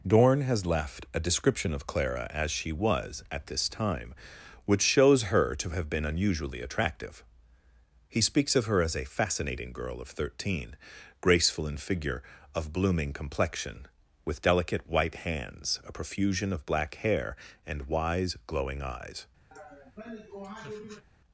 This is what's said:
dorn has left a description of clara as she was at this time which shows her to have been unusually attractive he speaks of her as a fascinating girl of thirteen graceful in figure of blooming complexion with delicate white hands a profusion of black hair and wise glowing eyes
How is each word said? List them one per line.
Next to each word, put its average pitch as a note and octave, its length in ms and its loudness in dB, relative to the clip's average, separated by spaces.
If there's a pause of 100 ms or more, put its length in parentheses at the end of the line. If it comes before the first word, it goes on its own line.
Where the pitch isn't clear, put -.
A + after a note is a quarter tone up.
dorn B2 360 8
has B2 240 0
left D#2+ 480 -2
a - 60 0
description E2+ 560 0
of C#2 100 -8
clara B1+ 460 -2
as D2+ 180 -2
she - 220 -4
was D#2 580 -2
at D2 160 -8
this - 240 -4
time C2 460 -2 (500)
which G2+ 160 4
shows C3+ 420 8
her E2+ 300 2
to D2 160 -4
have D#2+ 220 -4
been D#2 140 -2
unusually D2+ 560 0
attractive - 640 -6 (840)
he - 100 0
speaks - 360 2
of A#2+ 100 6
her G2+ 160 4
as D#2 140 0
a C2+ 100 -4
fascinating C2 680 -4
girl B1 300 -6
of - 80 -12
thirteen D2 680 -6 (460)
graceful E2+ 460 4
in C#2+ 100 -4
figure C#2+ 460 -4 (320)
of D#2 180 -2
blooming E2+ 400 2
complexion - 720 -4 (380)
with - 180 -4
delicate F2 460 2
white D#2+ 280 0
hands - 680 -6
a - 60 -14
profusion G2 640 -2
of D#2 140 -6
black D2+ 280 0
hair D#2 400 0 (300)
and C#2+ 220 -6
wise E2 580 0
glowing C#2 380 -4
eyes A#1+ 440 -10 (2000)